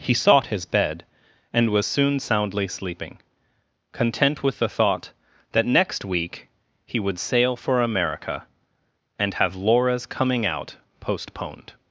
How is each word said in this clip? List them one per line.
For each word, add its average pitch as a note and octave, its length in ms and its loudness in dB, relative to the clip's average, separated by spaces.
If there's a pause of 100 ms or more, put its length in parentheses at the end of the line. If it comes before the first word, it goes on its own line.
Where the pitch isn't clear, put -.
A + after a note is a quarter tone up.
He - 140 0
sought C#3+ 320 4
his F#2+ 180 -4
bed, D#2+ 380 0 (500)
and A#2 160 4
was G#2 160 2
soon C#3 380 0
soundly G2+ 480 0
sleeping, - 480 -8 (760)
content C#3 520 0
with C3+ 160 -2
the A2 100 2
thought G2 420 0 (400)
that A2+ 140 2
next C#3 400 0
week F2+ 420 -4 (380)
he - 140 -4
would G2 180 -2
sail B2 380 2
for B2+ 260 0
America F2 640 -2 (720)
and G2+ 160 -2
have F#2 220 0
Laura's B2 500 2
coming B2+ 400 -2
out D#2 320 -6 (220)
postponed. - 720 -8 (180)